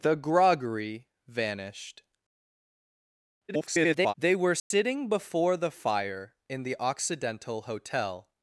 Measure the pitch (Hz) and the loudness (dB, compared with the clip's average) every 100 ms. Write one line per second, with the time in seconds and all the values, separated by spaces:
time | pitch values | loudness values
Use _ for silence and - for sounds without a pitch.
0 | 156 156 143 170 185 165 123 110 107 110 | 2 2 4 6 6 4 0 -4 -6 -8
1 | _ _ - 117 110 101 98 - - - | _ _ -8 -2 -2 -2 -8 -12 -16 -18
2 | _ _ _ _ _ _ _ _ _ _ | _ _ _ _ _ _ _ _ _ _
3 | _ _ _ _ - 170 - 175 165 160 | _ _ _ _ -4 -4 0 2 2 4
4 | 196 101 165 185 180 170 _ 202 214 269 | 2 2 2 4 2 0 _ 0 0 -4
5 | 247 208 - 170 175 180 165 - 117 104 | -2 -2 0 0 2 0 -2 -2 -2 0
6 | 98 95 98 _ _ 131 127 127 123 139 | -2 -8 -12 _ _ -8 -6 -2 -2 -2
7 | - 156 127 110 - 113 107 110 - 139 | -4 -4 -4 -6 -8 -8 -6 -10 -4 -4
8 | 101 92 _ _ | -4 -6 _ _